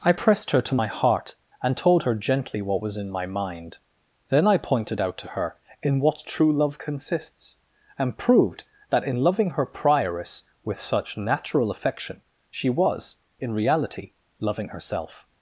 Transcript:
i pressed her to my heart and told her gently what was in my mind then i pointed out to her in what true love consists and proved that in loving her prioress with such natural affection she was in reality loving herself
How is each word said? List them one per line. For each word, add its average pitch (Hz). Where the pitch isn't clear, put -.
i 175
pressed -
her 131
to -
my 113
heart -
and 127
told 175
her 120
gently 131
what 98
was 107
in 101
my 92
mind 92
then 147
i 202
pointed 113
out 92
to -
her 87
in 139
what -
true 156
love 147
consists -
and 127
proved 160
that 123
in 123
loving 185
her 160
prioress 95
with 107
such -
natural 117
affection -
she -
was -
in 120
reality 107
loving 104
herself -